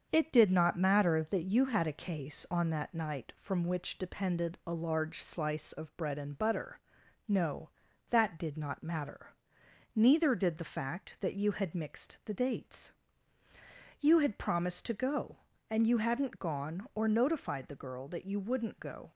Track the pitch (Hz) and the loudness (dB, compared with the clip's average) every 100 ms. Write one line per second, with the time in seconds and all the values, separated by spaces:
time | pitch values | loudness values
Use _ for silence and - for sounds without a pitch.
0 | _ 311 - 247 208 185 170 - 190 208 | _ 2 6 6 6 6 2 2 4 4
1 | 180 160 156 190 185 214 269 226 160 - | 4 2 0 -2 2 2 2 2 0 -4
2 | - 156 139 - - 175 170 156 - 165 | -6 -6 -6 -6 -2 0 0 -2 -4 -6
3 | 156 143 - - - 185 170 180 - - | -4 -6 -10 -20 -2 -2 0 -2 -4 -6
4 | 180 - 190 170 170 170 - 170 165 160 | -8 -2 -2 0 -2 -4 -6 -4 -2 0
5 | 156 - - - 151 151 - - 160 - | -2 -6 -8 -4 -2 -2 -4 -6 -10 -6
6 | 156 143 143 143 220 196 92 - _ _ | -4 -4 -6 -2 0 0 -4 -14 _ _
7 | _ _ - 202 165 143 156 _ _ _ | _ _ 0 2 2 -2 -10 _ _ _
8 | _ 233 220 160 160 147 147 - 160 165 | _ 2 2 -2 -6 -4 -6 -6 -4 -4
9 | 139 - - _ _ _ - - _ 214 | -6 -10 -18 _ _ _ -20 -20 _ 4
10 | 226 302 311 202 180 160 165 - 135 151 | 6 6 4 4 0 0 -8 -6 -6 -8
11 | - - 190 196 202 - 185 170 156 - | -12 -4 -4 0 0 0 -2 -2 -6 -8
12 | - - - 202 254 233 - - - _ | -12 -10 -8 -2 0 -2 -6 -12 -12 _
13 | _ _ _ _ _ - - - - - | _ _ _ _ _ -20 -20 -20 -20 0
14 | 285 330 285 - - 175 175 - - 214 | 4 6 4 0 -2 0 0 -2 -4 -2
15 | 262 294 - - _ _ _ 220 226 240 | 0 -2 -4 -12 _ _ _ 0 4 4
16 | 226 240 277 - 170 143 147 170 220 - | 2 0 -2 -2 -4 -2 -4 -8 -8 -2
17 | 220 214 269 320 - 139 - 143 131 127 | 2 4 4 0 -4 -6 -8 -10 -8 -8
18 | 139 175 190 202 196 247 220 - 151 - | -6 -8 -4 -4 -2 -2 -2 -6 -10 -10
19 | - | -12